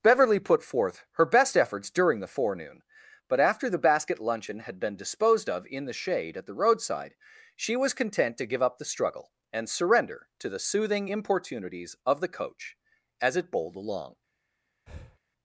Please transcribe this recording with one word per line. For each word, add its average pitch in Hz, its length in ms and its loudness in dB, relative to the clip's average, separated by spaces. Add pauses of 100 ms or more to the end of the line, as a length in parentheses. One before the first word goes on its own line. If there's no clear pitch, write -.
Beverly 233 360 6
put - 240 4
forth 104 480 -2
her 165 140 4
best 233 300 4
efforts 110 360 2
during 170 280 2
the 95 80 -8
forenoon, 87 540 -6 (460)
but 127 120 0
after 185 300 2
the 185 80 -2
basket 151 420 2
luncheon 110 420 -4
had 101 180 -14
been 104 160 -4
disposed 214 520 0
of 92 200 -4
in 135 180 -8
the 123 80 -8
shade 85 420 -4
at 95 120 -10
the 101 80 -12
roadside, 160 600 0 (400)
she - 200 -4
was 262 180 0
content 151 440 0
to 127 100 -6
give 120 160 0
up 123 160 0
the 147 60 -10
struggle - 460 -4 (220)
and 113 160 -4
surrender 180 600 0 (100)
to 127 100 -6
the 95 100 -6
soothing 202 480 -2
importunities 131 1000 -4
of 143 160 2
the 180 80 -2
coach - 480 -10 (440)
as 127 160 0
it 175 140 -4
bowled 90 260 -4
along. 95 400 -8 (1300)